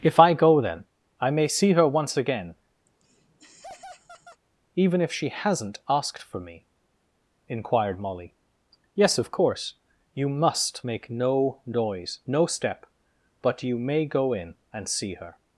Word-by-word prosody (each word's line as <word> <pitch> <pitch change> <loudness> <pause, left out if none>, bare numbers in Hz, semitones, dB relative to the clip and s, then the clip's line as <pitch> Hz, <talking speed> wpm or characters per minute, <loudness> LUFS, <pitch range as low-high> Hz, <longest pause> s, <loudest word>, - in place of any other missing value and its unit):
"If 160 0 +3
I 170 +1 +11
go 160 -1 +6
then, 80 -8 -5 0.3
I 125 - +1
may 150 +2 +2
see 200 +5 +4
her 170 -2 +6
once 150 0 -1
again, 105 -12 -2 2.2
even 180 -1 +3
if 165 - -1
she 145 - -3
hasn't 160 - -3
asked 140 0 0
for - - -11
me?" 85 -2 -18 0.8
inquired 105 -4 -1
Molly. 95 -3 -9 0.6
"Yes, - - +5
of - - -2
course. - - 0 0.4
You 140 +1 -2
must 145 -2 0
make 120 0 -7
no 135 +2 0
noise, 110 -7 -4
no 150 +6 +3
step; - - -4 0.6
but - - -1
you 125 -2 -2
may 145 +6 0
go 135 -3 0
in 85 -7 -8 0.2
and - - -10
see - - -2
her. - - -17
135 Hz, 140 wpm, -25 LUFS, 110-155 Hz, 2.2 s, I